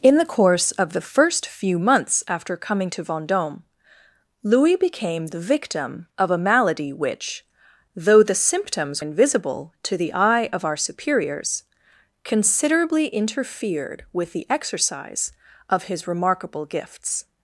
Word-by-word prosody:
In 265 +3 +9
the 335 - +4
course 180 - +4
of 190 -2 -2
the - - -2
first 310 +4 +3
few 185 -3 -3
months 255 +10 +3
after 175 +1 -4
coming 190 +1 -3
to 175 0 -7
Vendome, 160 0 -3 0.8
Louis 260 +11 +5
became 185 - -2
the 170 +2 -9
victim 175 - -3
of 190 -1 +1
a 180 - +2
malady 175 - +2
which, 140 - -6 0.5
though 210 +5 +8
the 205 - -1
symptoms 160 - 0
invisible 150 - 0
to 190 - -3
the 170 -3 -3
eye 225 +5 +4
of 180 - -4
our 155 -1 -2
superiors, 295 - -2 0.6
considerably 300 - +3
interfered 215 - -5
with 175 -1 -5
the - - -7
exercise 275 +3 -1 0.4
of 185 -1 0
his 180 -3 -7
remarkable 180 -2 -2
gifts. 145 - -5
190 Hz, 135 wpm, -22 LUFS, 170-250 Hz, 0.8 s, In